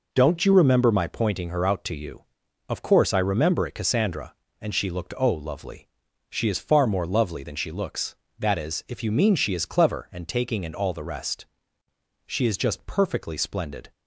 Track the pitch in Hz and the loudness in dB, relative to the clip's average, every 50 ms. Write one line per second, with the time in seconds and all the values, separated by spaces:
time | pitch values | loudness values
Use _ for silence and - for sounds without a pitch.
0 | _ _ _ 127 123 151 180 170 - 196 190 190 156 131 131 127 120 120 107 98 | _ _ _ 4 4 4 4 2 2 6 6 6 8 6 6 6 6 4 4 4
1 | 87 82 - - 117 107 98 92 87 85 87 87 90 95 98 - _ - 87 71 | 2 0 -2 0 0 0 0 -2 -4 -4 -2 0 0 0 0 -2 _ -8 -8 -6
2 | 76 73 64 - _ _ _ _ _ _ _ _ _ - 120 - - - 202 170 | -8 -10 -12 -14 _ _ _ _ _ _ _ _ _ -8 -8 -8 2 4 6 6
3 | 104 - - 95 92 98 95 107 143 180 180 113 87 71 _ - 101 - - 117 | 6 4 2 2 2 2 2 2 2 2 2 2 0 -2 _ -4 -4 -2 0 0
4 | 110 98 82 76 62 - _ _ _ _ _ _ - 107 101 - - 92 87 90 | 0 0 -2 -6 -10 -12 _ _ _ _ _ _ -8 -6 -4 -4 -4 -2 -4 -4
5 | 85 _ - - 131 123 90 78 73 76 71 69 - 62 57 - _ _ _ _ | -6 _ -4 0 0 0 0 0 -4 -8 -8 -8 -8 -12 -12 -12 _ _ _ _
6 | _ _ _ _ _ _ - - - 107 92 - - - 151 147 135 110 101 92 | _ _ _ _ _ _ -6 -2 -2 -2 -2 -2 0 2 4 4 4 4 2 0
7 | 85 85 92 113 110 87 85 71 69 73 73 73 - 82 80 98 98 76 - - | -2 0 2 0 0 0 -2 -10 -10 -10 -8 -8 -8 -8 -6 -6 -6 -6 -6 -8
8 | - - - _ _ _ _ - 110 107 101 85 76 80 78 - - - 120 - | -8 -8 -10 _ _ _ _ -4 -2 -2 0 -2 -2 -6 -8 -8 -8 -10 -10 -4
9 | - 110 104 127 185 220 196 - - - 92 85 - _ - 175 170 127 78 65 | -4 -2 0 2 2 2 2 2 0 -2 -2 -4 -4 _ 2 2 2 2 2 -4
10 | - _ - 87 85 - - 123 123 - 117 104 87 80 78 90 101 95 85 82 | -10 _ -12 -12 -10 -4 -4 -4 -2 -2 -4 -4 -4 -6 -4 -4 -4 -2 -2 -4
11 | 76 82 76 67 - - - - - _ _ _ _ _ _ _ _ _ _ _ | -6 -6 -8 -8 -6 -8 -10 -10 -12 _ _ _ _ _ _ _ _ _ _ _
12 | _ _ _ _ _ - - - 131 113 101 - - 117 98 - _ - - - | _ _ _ _ _ -10 -4 0 0 0 0 0 -2 -2 -2 -2 _ -4 0 0
13 | 196 - - - - 85 80 - - - - 95 85 76 71 62 - - _ _ | 0 0 0 -6 -4 -6 -6 -6 -6 -4 -4 -6 -4 -4 -8 -12 -12 -16 _ _
14 | _ | _